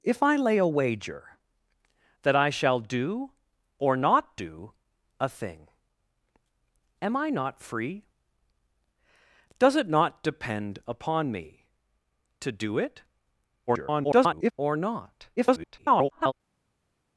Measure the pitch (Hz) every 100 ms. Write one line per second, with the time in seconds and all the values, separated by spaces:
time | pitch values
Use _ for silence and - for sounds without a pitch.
0 | - 240 285 294 247 208 180 147 131 110
1 | 90 71 - _ _ _ _ _ _ _
2 | _ _ 143 139 143 - 139 127 110 123
3 | 139 226 269 _ _ _ _ _ 139 131
4 | 143 262 - - 85 80 104 _ _ _
5 | _ _ 131 - 101 80 76 _ _ _
6 | _ _ _ _ _ _ _ _ _ _
7 | 196 262 311 214 131 - - 117 120 196
8 | _ _ _ _ _ _ _ _ _ _
9 | _ _ _ _ _ _ 262 294 208 156
10 | 165 - 156 - 127 107 104 98 - 120
11 | - 160 147 101 78 _ _ _ _ _
12 | _ _ _ _ 139 104 107 117 262 -
13 | _ _ _ _ _ _ - 120 139 151
14 | 143 233 247 170 208 - 147 151 196 233
15 | 92 _ - - 247 262 330 - - 220
16 | 277 _ 294 - _ _ _ _ _ _
17 | _